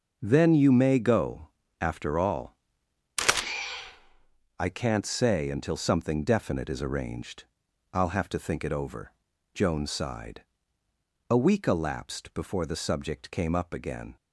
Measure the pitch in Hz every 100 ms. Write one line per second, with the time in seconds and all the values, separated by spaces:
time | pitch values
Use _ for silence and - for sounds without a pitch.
0 | _ _ 101 139 165 156 139 123 131 135
1 | 107 110 65 60 76 _ _ _ 85 -
2 | 76 78 98 78 60 _ _ _ _ _
3 | _ - - - - - - - - -
4 | - _ _ _ _ _ 90 - 117 107
5 | - - 123 92 69 69 - 80 - 87
6 | - 78 73 110 - 67 62 65 71 69
7 | 62 58 58 - - _ _ _ _ 92
8 | 90 95 - 85 - 76 73 76 69 60
9 | 50 _ _ _ _ - 98 78 73 -
10 | 73 58 57 - _ _ _ _ _ _
11 | _ _ _ 123 147 202 147 87 78 64
12 | - - - - 80 95 78 73 - 78
13 | 71 71 - - 82 87 90 69 73 60
14 | 57 62 _